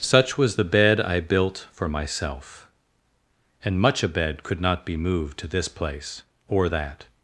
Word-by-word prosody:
Such 130 0 +5
was 130 -9 +2
the - - +1
bed 105 +5 +6
I 90 -4 0
built 95 +2 0
for 90 - -4
myself, 75 -1 -6 1.0
and 95 -2 0
much 130 +1 +4
a 105 - +2
bed 80 -3 -2
could 85 - -5
not 90 0 0
be 85 -3 -5
moved 80 -3 -3
to - - -8
this - - -2
place 70 0 -8 0.3
or 95 -3 +2
that.' 75 -4 -5
90 Hz, 175 wpm, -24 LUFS, 80-105 Hz, 1.0 s, bed